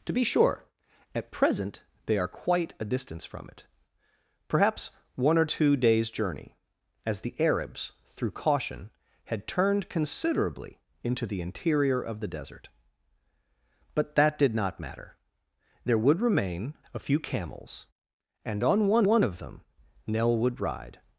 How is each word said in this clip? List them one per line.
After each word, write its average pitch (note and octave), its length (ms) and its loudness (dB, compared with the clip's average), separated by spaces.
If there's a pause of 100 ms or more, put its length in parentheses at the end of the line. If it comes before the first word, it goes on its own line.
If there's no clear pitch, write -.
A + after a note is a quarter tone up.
To E3+ 80 -4
be B3 100 2
sure, G#3 420 2 (480)
at - 180 -4
present A#2 520 0 (220)
they G#2+ 120 2
are F#2 100 0
quite F3 520 -2
a - 60 -4
distance G#2 400 -4
from F2 240 -12
it, - 160 -20 (800)
perhaps G3 440 2 (240)
one D3+ 220 4
or D#3+ 80 6
two D3 320 2
days' A2+ 340 4
journey, - 460 -6 (500)
as G#2+ 160 -2
the - 180 -8
Arabs A2+ 520 -2 (140)
through - 260 -4
caution C3+ 600 -2 (340)
had G#2 220 -6
turned G3+ 420 0
considerably C3 920 -2 (240)
into B2 220 -2
the F#2+ 160 -4
interior C3+ 600 0
of G#2+ 180 -8
the G#2 80 -6
desert. D#2 420 -10 (1200)
But D3+ 220 -2
that D3+ 220 4
did B2 180 2
not G2 240 -2
matter; - 380 -12 (680)
there A#2 140 2
would D3 240 4
remain, A#2 560 0 (140)
a - 80 -8
few C#3+ 200 0
camels E2 680 -8 (580)
and G#2+ 200 -2
on G3 240 4
one G#3+ 180 4
one G#3+ 180 4
of F#2 160 0
them B1 260 -12 (440)
Nell A#2 280 2
would A#2+ 240 0
ride. B1 400 -6 (180)